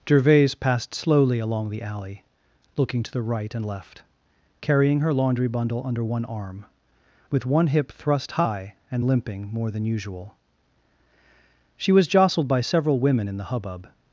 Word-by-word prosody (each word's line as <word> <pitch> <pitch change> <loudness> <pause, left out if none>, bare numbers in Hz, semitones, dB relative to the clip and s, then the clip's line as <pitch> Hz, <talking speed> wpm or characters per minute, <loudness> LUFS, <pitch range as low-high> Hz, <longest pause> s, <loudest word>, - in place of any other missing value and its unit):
Gervaise 145 -1 +6
passed 125 -4 -2
slowly 140 -6 +3
along 110 -1 -3
the 110 +2 -7
alley, 100 -2 -10 0.5
looking 125 -4 -1
to - - -11
the 125 - -3
right 110 -2 -4
and 115 -2 -5
left, 100 -3 -10 0.6
carrying 145 0 +3
her 160 0 +1
laundry 130 -2 +1
bundle 120 0 -3
under 120 -2 -3
one 115 +1 -3
arm, 105 -3 -10 0.6
with 135 -3 -1
one 155 +6 +3
hip 145 -2 0
thrust 145 -2 -2
high 105 - -2 0.2
and 120 -1 -2
limping 115 -6 -1
more 115 0 -4
than 110 0 -5
usual. 105 -3 -6 1.4
She 195 - 0
was 190 -3 +7
jostled 190 -5 +4
by 130 -1 +2
several 150 0 +1
women 125 -5 +2
in 100 0 -7
the 100 - -8
hubbub. 100 -7 -7
120 Hz, 160 wpm, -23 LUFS, 110-140 Hz, 1.4 s, was